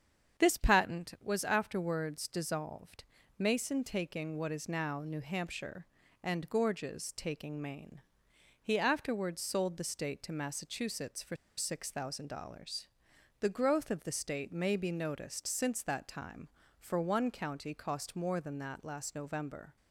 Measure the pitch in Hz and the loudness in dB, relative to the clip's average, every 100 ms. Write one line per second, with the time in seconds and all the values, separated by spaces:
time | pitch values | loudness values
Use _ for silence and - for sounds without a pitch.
0 | _ _ _ _ 339 - 220 196 - 170 | _ _ _ _ 6 8 8 8 8 -4
1 | 175 - - 202 - 214 214 196 170 160 | -6 -8 -2 0 4 2 2 0 2 0
2 | 156 151 - 175 160 156 156 - - - | 0 -4 -4 -2 0 -2 -2 -10 -14 -20
3 | - - _ - 196 247 - 277 254 196 | -20 -20 _ 2 4 4 2 0 0 -2
4 | 170 165 156 156 160 151 - 165 156 143 | -2 -4 -4 -2 -2 -2 -2 -2 0 -2
5 | 156 156 139 185 175 - - - - _ | -2 -4 -2 -2 -2 -4 -8 -10 -16 _
6 | _ _ - 175 160 220 226 185 139 - | _ _ -2 -2 2 4 4 2 -4 -6
7 | - - 170 147 151 147 143 139 - - | -8 -4 -4 -4 -6 -6 -6 -8 -12 -18
8 | _ _ _ _ - _ - 214 208 294 | _ _ _ _ -20 _ 2 4 6 4
9 | - 214 185 170 - 196 185 170 170 - | 2 0 0 -2 0 2 2 0 -4 -2
10 | 147 139 - 156 143 - - - 226 - | -2 -2 -4 -4 -2 -4 -8 -4 -2 -2
11 | 139 - - 170 _ - - 156 - 143 | -4 -6 -8 -10 _ -6 -4 -2 -4 -4
12 | 135 143 147 - - 58 - - - _ | -4 -4 -6 -6 -8 -12 -8 -8 -8 _
13 | _ - - _ 202 196 262 302 - 180 | _ -20 -20 _ 0 4 4 4 2 -2
14 | - - - 143 139 170 185 202 180 170 | -2 -4 -2 -2 -2 0 2 2 2 0
15 | 160 143 - - - - 254 233 - 139 | -2 -2 -6 -6 -4 0 0 0 -2 -4
16 | - - - - - _ - _ - 175 | -4 -8 -8 -12 -16 _ -20 _ -2 0
17 | 170 208 247 - 156 143 151 151 - 143 | 4 2 2 0 -4 -2 -6 -6 -2 -2
18 | - 175 175 180 151 143 135 135 156 147 | -4 -2 0 0 -2 -6 -6 -8 -8 -6
19 | - 151 143 156 147 - - _ _ | -6 -6 -4 -4 -4 -6 -14 _ _